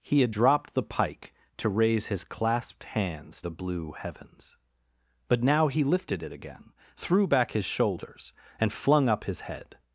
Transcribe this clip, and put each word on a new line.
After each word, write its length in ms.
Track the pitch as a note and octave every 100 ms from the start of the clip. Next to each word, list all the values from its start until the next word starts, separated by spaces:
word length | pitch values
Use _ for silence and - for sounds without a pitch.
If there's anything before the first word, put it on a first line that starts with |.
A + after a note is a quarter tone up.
He 200 | - D3
had 100 | A#2+
dropped 440 | G#2 B2 D3 -
the 100 | -
pike 500 | A2+ - E2+ D2+ - _ _ -
to 120 | A2
raise 380 | G2 A2+ A2+ -
his 160 | G2
clasped 600 | - - A2+ A#2+ - -
hands 580 | - A2+ F#2+ D2+ - -
the 120 | F2
blue 400 | E2 F#2 F2 D#2+
heavens, 640 | - F2 - - - - _ _ _ _ _ _ _ _
but 160 | A#2+
now 240 | B2 D3+ D3+
he 160 | C3+
lifted 400 | C#3 F3+ - F2+
it 80 | D#2
again, 400 | D2 D2+ C#2+ - _ _ -
threw 320 | - F#3 F#3+
back 240 | C#3 A#2+
his 120 | A2
shoulders, 680 | - - A2 F2+ - - - _ - -
and 140 | G#2+
flung 360 | - - D3 B2+
up 160 | G#2+
his 180 | - F#2
head. 360 | - D2 - - _